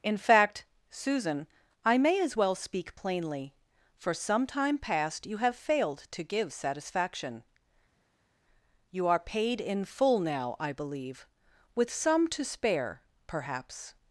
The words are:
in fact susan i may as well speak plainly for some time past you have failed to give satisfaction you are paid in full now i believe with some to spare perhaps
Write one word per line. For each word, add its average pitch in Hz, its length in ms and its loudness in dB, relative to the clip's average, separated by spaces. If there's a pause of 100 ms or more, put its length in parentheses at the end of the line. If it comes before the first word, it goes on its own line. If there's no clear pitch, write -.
in 214 140 0
fact 208 480 6 (240)
susan 170 580 -2 (380)
i 233 120 6
may 330 240 4
as 320 160 0
well 190 180 4
speak - 420 -6
plainly 156 600 -6 (420)
for 170 180 -4
some 226 320 0
time 277 320 -2
past 156 480 -2
you 208 120 -6
have 240 180 0
failed 214 560 -2
to 170 120 -8
give 196 300 -4
satisfaction 143 920 -6 (1500)
you 180 160 -2
are 170 120 6
paid 220 420 -2
in 196 240 -2
full 254 340 2
now 139 400 -2
i 147 140 -4
believe 139 540 -8 (480)
with 240 180 0
some 330 360 4
to 294 160 -4
spare 147 580 -2 (240)
perhaps 135 680 -8 (160)